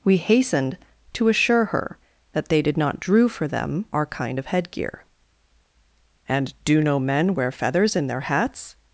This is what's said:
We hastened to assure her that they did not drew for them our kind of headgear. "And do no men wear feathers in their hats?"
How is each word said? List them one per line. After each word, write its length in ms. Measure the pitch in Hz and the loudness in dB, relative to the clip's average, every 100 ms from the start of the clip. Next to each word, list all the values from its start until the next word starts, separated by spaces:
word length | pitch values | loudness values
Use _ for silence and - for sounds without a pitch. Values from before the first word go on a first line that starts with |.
We 140 | 190 190 | 4 2
hastened 600 | - 240 254 147 131 180 - _ - | 4 2 4 0 0 -6 -16 _ -16
to 140 | - 226 | 0 0
assure 380 | 220 - 240 | 2 2 2
her 320 | 220 - - - _ _ _ | 0 -2 -6 -14 _ _ _
that 160 | 156 - | -6 0
they 120 | 156 | 0
did 160 | 147 151 | 2 0
not 220 | 147 - | -2 -4
drew 280 | - 214 240 | 2 4 4
for 180 | - 147 | 0 -4
them 380 | 120 139 147 220 | -4 -4 -4 -4
our 140 | 151 | -4
kind 340 | 147 - 120 131 | -4 -6 -6 -6
of 80 | - | -2
headgear. 580 | 180 175 - - - _ _ _ _ _ _ _ _ _ _ _ _ - | -4 -4 -8 -8 -10 _ _ _ _ _ _ _ _ _ _ _ _ -4
"And 260 | 135 135 - | -2 -2 -4
do 180 | - 151 | 2 2
no 180 | 151 143 | 4 0
men 340 | 131 139 180 | 0 0 0
wear 180 | 165 127 | 0 -4
feathers 440 | - 120 170 214 190 | -2 -2 2 0 0
in 100 | 135 | -2
their 160 | 123 | -4
hats?" 540 | 143 147 240 - - - _ | -2 -2 -2 -6 -20 -20 _